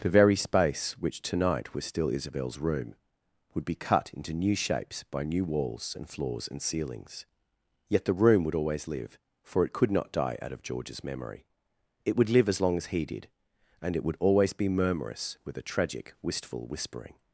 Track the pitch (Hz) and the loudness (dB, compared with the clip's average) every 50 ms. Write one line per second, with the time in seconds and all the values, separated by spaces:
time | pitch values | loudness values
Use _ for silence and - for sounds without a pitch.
0 | - 95 85 104 104 104 101 95 - - - 95 87 76 69 - - - - - | 0 8 8 10 10 10 6 4 0 2 4 4 4 4 2 -4 -8 -8 -6 -2
1 | 85 76 - - - - - 90 90 90 80 60 - - - - - - - 85 | -2 -2 -2 -2 -6 -2 0 2 2 2 2 0 -4 -8 -8 -8 -8 -4 -4 -2
2 | 80 67 62 69 69 71 67 69 65 62 - - 73 82 78 69 60 55 50 _ | -2 0 -2 -4 -6 -6 -6 -4 -4 -4 -4 -2 0 0 0 0 -4 -6 -12 _
3 | _ _ _ _ _ _ _ _ _ _ _ - - - 85 _ - - 107 80 | _ _ _ _ _ _ _ _ _ _ _ -6 -4 -4 -6 _ 0 2 2 2
4 | - - - 71 71 - 80 82 92 101 104 - - - 82 57 50 _ - - | 2 -2 -12 -12 -8 -6 -4 0 2 0 0 0 0 -2 -2 -2 -2 _ -12 -14
5 | - _ - 69 73 78 82 92 95 82 76 76 67 60 57 57 - - - - | -12 _ -6 -4 -2 0 0 0 0 0 0 0 0 -2 -4 -8 -10 -10 -10 -10
6 | 73 - - - 73 64 60 58 - - 65 69 - - - 80 78 67 60 55 | -12 -12 -6 -4 -4 -4 -4 -6 -8 -10 -10 -6 -6 -4 -4 -4 -4 -4 -8 -12
7 | 50 - - - - _ _ _ _ _ _ _ _ _ _ _ _ _ 104 101 | -12 -16 -16 -18 -18 _ _ _ _ _ _ _ _ _ _ _ _ _ 0 2
8 | - - 92 90 107 117 113 95 82 78 73 80 76 78 76 76 - 82 78 65 | 2 2 2 4 6 6 6 6 4 0 0 0 0 -2 -2 -4 -6 -6 -6 -6
9 | 57 - - _ _ _ _ _ _ - - 92 87 - - - 123 107 98 90 | -8 -10 -14 _ _ _ _ _ _ -2 2 2 2 2 2 0 0 2 2 -2
10 | - - - 85 67 62 58 - - 67 65 64 - - 64 62 58 57 60 - | -2 0 -2 -2 -2 -2 -4 -6 -8 -10 -10 -10 -8 -8 -8 -6 -8 -8 -12 -10
11 | - 69 67 65 62 55 50 50 _ _ _ _ _ _ _ _ _ _ _ _ | -8 -8 -8 -6 -8 -10 -12 -14 _ _ _ _ _ _ _ _ _ _ _ _
12 | _ 110 110 117 117 107 117 127 113 101 95 - 98 90 87 87 - - - 87 | _ 0 4 4 4 6 6 6 6 6 2 2 2 2 2 0 -2 -2 -2 -2
13 | 76 - 52 50 - - _ _ _ _ _ _ _ _ _ _ 82 87 87 80 | -2 -2 -6 -10 -10 -14 _ _ _ _ _ _ _ _ _ _ -6 -2 -2 -2
14 | - 80 78 - 87 98 98 101 98 98 - - 104 98 92 92 92 90 87 80 | -2 -2 -2 2 4 6 6 6 4 2 0 -2 0 0 2 2 2 2 0 -2
15 | 60 55 55 - - - - _ _ 71 - 67 - - - 101 90 76 - 60 | -4 -8 -8 -10 -10 -12 -12 _ _ -10 -10 -10 -10 -4 0 0 0 0 -2 -10
16 | - - - _ - 82 - - - - - 60 58 58 71 - - - - 60 | -12 -14 -18 _ -6 -4 -4 -6 -8 -8 -10 -10 -8 -8 -8 -8 -8 -10 -10 -12
17 | 57 50 50 _ _ _ | -14 -14 -20 _ _ _